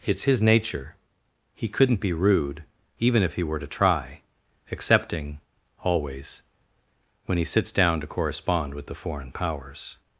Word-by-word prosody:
It's - - 0
his 135 -5 +3
nature; 110 -10 +3 0.6
he 115 - -4
could'nt 120 0 +3
be 95 - -1
rude, 80 -5 +1 0.3
even 120 -2 +4
if 90 -4 0
he 90 - -2
were 80 -2 -2
to 75 - -8
try, 75 - 0 0.5
excepting, 75 -2 +1 0.4
always, 75 -6 -3 0.8
when 90 - -1
he 85 - +1
sits 80 - +1
down 85 -4 +3
to 75 - -7
correspond 75 -2 -2
with 70 0 -9
the - - -9
foreign 75 -4 -8
powers. 75 -4 -6
80 Hz, 145 wpm, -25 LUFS, 75-100 Hz, 0.8 s, even